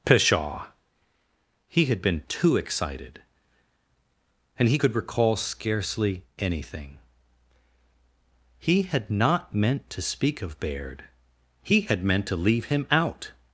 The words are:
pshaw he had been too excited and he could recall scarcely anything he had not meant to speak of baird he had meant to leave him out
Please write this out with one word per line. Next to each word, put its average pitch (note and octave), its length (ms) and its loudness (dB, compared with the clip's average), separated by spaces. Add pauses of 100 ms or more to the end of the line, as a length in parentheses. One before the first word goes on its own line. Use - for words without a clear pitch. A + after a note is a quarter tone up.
pshaw D2+ 600 2 (1000)
he E3 180 2
had A2+ 160 0
been E2+ 260 0
too D#3+ 300 2
excited C#2 640 -6 (1400)
and A#2 120 4
he C#3+ 100 2
could C3 180 2
recall A2+ 420 0
scarcely G#2 880 -4 (140)
anything D#2 600 -6 (1600)
he F#3 240 2
had C#3 280 -2
not A#2 440 0
meant A2 360 0
to - 100 -10
speak - 420 -4
of D2+ 160 -10
baird C#2 460 -8 (580)
he G#3 180 2
had G2+ 240 -2
meant G2 240 2
to F#2+ 100 -2
leave G#2+ 300 0
him C#3+ 240 -2
out D#3 400 -2 (220)